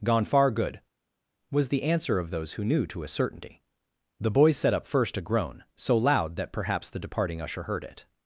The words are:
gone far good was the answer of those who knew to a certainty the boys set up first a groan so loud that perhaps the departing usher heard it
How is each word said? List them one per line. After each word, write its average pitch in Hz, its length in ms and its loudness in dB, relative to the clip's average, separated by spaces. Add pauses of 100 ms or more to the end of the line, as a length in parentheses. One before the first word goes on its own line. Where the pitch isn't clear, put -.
gone 113 220 2
far 139 240 4
good 107 320 -4 (680)
was 139 200 0
the 135 140 0
answer 147 360 2
of 85 100 -4
those 80 240 -4
who 104 120 -4
knew 123 220 2
to 85 160 -8
a 71 40 -6
certainty - 540 -4 (560)
the 110 120 -2
boys 143 260 6
set 120 180 4
up 87 120 -2
first 123 320 0
a 98 40 -2
groan 85 440 -2 (100)
so - 220 2
loud 110 400 2
that 95 160 -4
perhaps 98 360 -2
the 95 120 -6
departing 85 400 -2
usher 82 220 -6
heard 104 200 -4
it - 220 -16 (200)